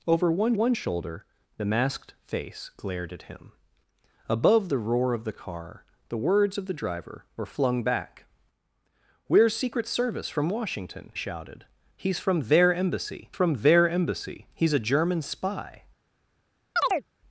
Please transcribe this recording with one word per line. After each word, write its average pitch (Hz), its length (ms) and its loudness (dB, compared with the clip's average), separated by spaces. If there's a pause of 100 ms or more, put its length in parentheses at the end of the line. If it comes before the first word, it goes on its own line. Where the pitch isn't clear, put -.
Over 165 240 4
one 214 240 2
one 226 220 2
shoulder 85 520 -4 (300)
the 107 80 -4
masked 113 580 0
face - 540 -8
glared 90 380 -6
at 85 100 -14
him. 80 300 -16 (720)
Above 175 420 2
the 143 80 0
roar 120 360 0
of 113 100 -4
the 110 80 -4
car 87 540 -12 (240)
the 117 80 -4
words 196 400 2
of 190 80 -6
the 190 80 -6
driver 90 520 -6 (120)
were 107 80 -4
flung 123 380 0
back. 117 420 -4 (1040)
"We're 214 180 8
Secret 240 400 -2
Service 196 400 -4
from 151 220 0
Washington," 190 640 -8
shouted. - 520 -10 (300)
"He's 185 220 -4
from 180 220 2
their 170 340 6
embassy 170 560 -4
from 170 220 0
their 160 360 6
embassy. 165 640 -4
He's 160 200 2
a 117 120 0
German 160 360 2
spy!" - 640 -8 (1500)